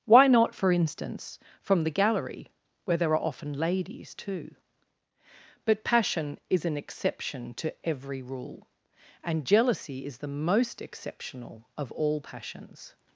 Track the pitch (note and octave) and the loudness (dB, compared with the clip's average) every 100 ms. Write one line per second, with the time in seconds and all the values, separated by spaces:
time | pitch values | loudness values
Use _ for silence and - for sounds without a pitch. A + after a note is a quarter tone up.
0 | - A#3 C#4 B3 A3+ - F#3+ F3+ D#3+ - | 10 8 10 6 4 2 2 4 2 -2
1 | C3+ - - - - - - F#3 D#3 D3+ | -8 -8 -12 -18 -20 -20 0 2 2 2
2 | G#3 G#3+ B2+ - C#3 _ _ _ - E3 | 2 2 -4 -10 -14 _ _ _ -2 0
3 | D#3+ D#3 D#3+ - D3 C#3+ E3 F#3+ F3 - | 2 2 0 -4 -8 -4 -2 -2 -4 -10
4 | - - - F#3+ - - _ _ _ _ | -14 -12 -8 -8 -10 -18 _ _ _ _
5 | _ _ _ - - _ - G#3+ - A#3+ | _ _ _ -20 -20 _ 0 0 4 2
6 | G#3 - D3 C#3+ _ F3+ E3 D3 - - | 2 -2 -4 -8 _ 0 0 -2 -6 -2
7 | F3+ - - C3 A#2+ B2+ D#3 - - C#3 | -2 -2 -10 -8 -10 -6 -6 -4 -4 -4
8 | C#3 C3+ B2 C3 B2 - - _ _ _ | -6 -8 -6 -8 -8 -12 -18 _ _ _
9 | - _ - D#3+ C3+ G#3 C4 F3+ - C3 | -20 _ -4 -2 4 4 4 0 -6 -8
10 | D3 B2+ C#3+ C#3+ D#3+ G#3 A#3+ - C#3+ - | -8 -8 -6 -4 2 2 0 -4 -14 -10
11 | - - - B2+ A#2+ A2+ - - B2+ - | -12 -10 -12 -10 -12 -14 -14 -8 -8 -2
12 | D3+ D3+ - A#2+ - - - - - _ | -2 -2 -6 -12 -12 -14 -16 -18 -20 _
13 | _ | _